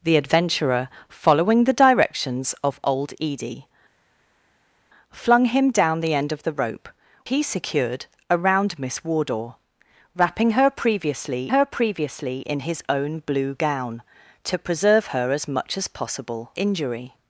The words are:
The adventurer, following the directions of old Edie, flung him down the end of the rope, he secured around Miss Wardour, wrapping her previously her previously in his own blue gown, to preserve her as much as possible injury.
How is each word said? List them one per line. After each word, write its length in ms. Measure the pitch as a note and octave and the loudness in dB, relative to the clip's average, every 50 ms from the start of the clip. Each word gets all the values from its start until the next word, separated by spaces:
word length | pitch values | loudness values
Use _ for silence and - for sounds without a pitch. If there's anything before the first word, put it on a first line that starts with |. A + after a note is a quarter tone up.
| _ | _
The 140 | E3 E3 | 4 4
adventurer, 720 | D3+ C#3+ - - E3 F3 E3+ - - D#3 C3 B2+ B2 C3 - - - - _ | 4 4 4 2 2 2 0 -2 -2 0 0 0 0 -2 -6 -12 -20 -20 _
following 560 | - - - E3+ D3 D3 F3 G3+ A3+ A#3+ A#3+ | -20 0 4 4 6 6 6 4 4 4 4
the 80 | B3+ B3 | 4 6
directions 800 | - C4+ C4 B3+ G#3 D3 - - - - C#3 B2 B2+ C3+ - - - - | 6 6 6 8 6 2 2 0 -6 -6 -4 -6 -4 -6 -6 -8 -2 -4
of 160 | C#3+ - - - | -4 -4 -2 -2
old 300 | C#3 C3+ C3+ C#3+ - - _ | -2 -2 -2 -4 -8 -6 _
Edie, 460 | D#3 D#3 C#3+ B2+ A#2+ A#2+ B2 B2+ C3+ _ _ _ _ _ _ _ _ _ _ _ _ _ _ _ _ _ _ _ _ _ _ _ _ _ _ _ _ _ | -6 -6 -6 -6 -8 -10 -10 -12 -16 _ _ _ _ _ _ _ _ _ _ _ _ _ _ _ _ _ _ _ _ _ _ _ _ _ _ _ _ _
flung 340 | - - - A#3 A#3+ A#3+ B3+ | -20 -6 4 4 6 6 6
him 240 | A#3 A#3 C4+ C4+ C4+ | 4 2 2 2 4
down 300 | A#3 G#3 E3+ D#3+ D#3+ E3 | 4 2 2 2 0 0
the 160 | E3 E3 D#3 | 0 0 0
end 160 | C#3 C#3+ C#3+ | 0 0 -2
of 100 | D3+ C#3+ _ | -4 -4 _
the 80 | E3 | -4
rope, 380 | D3+ C#3+ B2+ A2 - - _ - _ _ _ _ _ _ _ | -2 -2 -4 -4 -4 -10 _ -20 _ _ _ _ _ _ _
he 180 | - B3+ C#4+ | -4 -2 -2
secured 640 | D4 - - F#3 - - - D3 B2+ A2+ B2 - - _ _ _ _ _ | -2 -4 -6 -8 -8 -2 -2 0 0 0 -4 -8 -10 _ _ _ _ _
around 480 | F3+ E3+ F3 F#3+ F#3+ G3 G3+ G3+ - | -2 2 2 2 2 2 0 -2 -4
Miss 260 | C#3+ C3+ B2+ - - - | -6 -8 -8 -8 -8 -6
Wardour, 520 | E3 D#3+ D#3 D3+ C#3+ B2 A2 A2+ A#2 A#2+ _ _ _ _ _ _ _ _ _ _ _ _ | -2 -2 -2 0 -2 -4 -6 -6 -8 -12 _ _ _ _ _ _ _ _ _ _ _ _
wrapping 360 | F3+ A3+ A3+ - - A#3 A#3 | 0 0 0 2 0 0 2
her 180 | G#3 A#3+ C4+ C#4 | 4 4 2 2
previously 800 | - - - A#3 G#3+ F#3+ - D3+ C#3 - - - C3 B2 B2+ | 2 0 -2 0 0 0 -2 -4 -4 -4 -6 -6 -6 -4 -2
her 180 | - B3 C#4 C#4+ | 0 2 2 2
previously 760 | C#4 - - A#3+ A3 G3 - D3+ C3+ - - D3+ B2+ B2+ C3+ | 0 0 -2 -2 -2 0 -4 -6 -6 -6 -8 -6 -6 -6 -6
in 220 | - - D3 C#3+ | -6 -4 -6 -4
his 200 | B2+ D#3+ E3 - - - | -4 -6 -6 -6 -4 -2
own 300 | C#3+ C#3 C#3 D3 D#3+ D#3+ | -2 -2 -2 -4 -6 -6
blue 340 | _ - C#3 C#3 C3+ C3+ C#3 | _ -2 -2 -2 -2 -2 -4
gown, 480 | _ E3 D3+ C#3+ C3+ B2+ A#2 A2+ A#2 - _ _ - _ - _ _ _ | _ -2 -2 -2 -4 -6 -8 -8 -12 -14 _ _ -20 _ -20 _ _ _
to 140 | - G#3+ | -6 -6
preserve 500 | - _ - E3+ D3+ F#3 G#3 G#3+ A3 G#3+ | -6 _ -4 -4 2 4 4 4 4 2
her 240 | - - C3 B2 B2+ | 0 -4 -2 0 0
as 160 | C#3 D3+ - | -2 -2 -4
much 300 | - C3+ C3 - - - | -4 -4 -4 -4 -4 -6
as 100 | - - | -8 -8
possible 680 | - _ - A#2+ - - - B2 - A#2 A2+ A#2 - _ | -8 _ -8 -8 -6 -6 -10 -8 -8 -8 -8 -10 -10 _
injury. 580 | - G3 G#3 G3+ E3 D3+ B2+ A#2 A#2 B2 B2+ _ _ _ | -2 -2 -2 0 -2 -2 -4 -4 -6 -8 -14 _ _ _